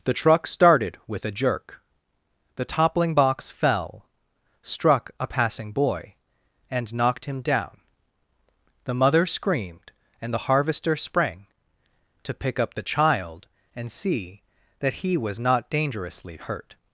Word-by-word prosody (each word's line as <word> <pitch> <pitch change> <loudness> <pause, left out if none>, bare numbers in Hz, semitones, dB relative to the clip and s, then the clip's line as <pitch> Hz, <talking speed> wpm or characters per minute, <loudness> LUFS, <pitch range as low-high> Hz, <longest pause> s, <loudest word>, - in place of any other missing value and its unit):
The 125 - +1
truck 160 +4 +4
started 170 -9 +6
with 105 -2 -7
a 105 - -3
jerk. 100 - -2 0.7
The 125 - -4
toppling 165 +2 +1
box 135 -3 +3
fell, - - -1 0.6
struck - - +2
a - - -3
passing 115 -3 -1
boy, 140 +5 -2 0.6
and 120 -3 -3
knocked 120 +1 0
him 135 -2 -6
down. - - -1 1.1
The 125 - -3
mother 135 +7 +4
screamed 135 - -2 0.3
and 115 +1 -6
the 115 - 0
Harvester 150 +4 +3
sprang 145 - -1 0.8
to - - -5
pick 130 -2 -5
up 120 - 0
the - - -7
child 95 - +1 0.3
and 120 -1 -7
see 105 - -3 0.4
that 135 -2 0
he 185 -2 -1
was 110 -4 -3
not 125 0 +1
dangerously 100 - -4
hurt. - - -10
130 Hz, 135 wpm, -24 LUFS, 110-155 Hz, 1.1 s, started